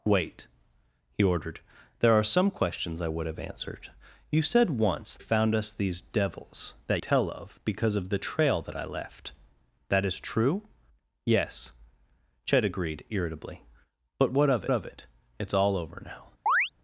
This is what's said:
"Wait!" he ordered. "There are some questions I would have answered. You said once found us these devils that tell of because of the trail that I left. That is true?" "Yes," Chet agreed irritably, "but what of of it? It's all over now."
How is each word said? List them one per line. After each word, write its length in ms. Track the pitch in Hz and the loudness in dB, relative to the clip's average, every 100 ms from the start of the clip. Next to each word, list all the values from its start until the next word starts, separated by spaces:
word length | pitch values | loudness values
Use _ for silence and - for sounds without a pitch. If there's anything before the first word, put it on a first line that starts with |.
"Wait!" 440 | 107 98 80 - - _ _ _ _ _ _ | 4 2 2 -8 -20 _ _ _ _ _ _
he 120 | - | 2
ordered. 360 | 95 87 80 78 _ - - _ | 2 2 -4 -12 _ -20 -20 _
"There 160 | 117 | 4
are 80 | 110 | 6
some 260 | 107 180 196 | 4 2 2
questions 520 | 190 90 - 87 82 | 2 -2 -2 -6 -4
I 60 | 82 | -2
would 200 | 80 80 | -2 -4
have 100 | 78 | -6
answered. 540 | 80 - - - - - - - _ | -8 -8 -10 -10 -16 -20 -20 -20 _
You 100 | 156 | 0
said 300 | 156 240 208 | 2 2 2
once 460 | 120 107 80 - - | 2 2 2 -6 -12
found 400 | - 110 110 107 | -2 2 2 0
us 160 | 104 | -2
these 280 | - 98 87 | -2 -2 -2
devils 760 | - 107 98 - - - - - - | -4 -2 0 -4 -14 -12 -12 -14 -2
that 140 | 95 | -2
tell 340 | - 139 92 | 2 2 2
of 280 | - 95 - | -4 -14 -6
because 320 | - 101 113 104 | -6 0 0 0
of 140 | 92 | 0
the 80 | 101 | -2
trail 420 | - - 151 90 | -2 0 2 0
that 160 | 80 78 | -4 -8
I 80 | |
left. 480 | 78 80 - - - - - _ _ _ _ | -6 -8 -8 -14 -18 -20 -20 _ _ _ _
That 160 | 98 | 0
is 160 | 95 - | 0 -4
true?" 460 | - - 120 190 - _ _ _ _ _ | -4 2 2 0 -6 _ _ _ _ _
"Yes," 480 | - 107 - - - - - _ _ _ _ _ | 0 2 0 -6 -10 -14 -20 _ _ _ _ _
Chet 220 | - 135 107 | 2 2 2
agreed 400 | 95 85 78 - | -2 -4 -6 -6
irritably, 540 | 104 85 78 76 82 - - _ _ _ _ | -2 -2 -4 -10 -14 -18 -20 _ _ _ _
"but 140 | 123 | 2
what 180 | 131 147 | 4 2
of 160 | 120 - | 2 0
of 160 | 120 - | -2 -4
it? 200 | - - _ _ _ | -16 -20 _ _ _
It's 140 | 101 | -2
all 240 | 98 98 95 | 2 2 0
over 240 | 82 - | -4 -10
now." 260 | - - - _ - - - _ | -14 -16 -18 _ 0 0 -2 _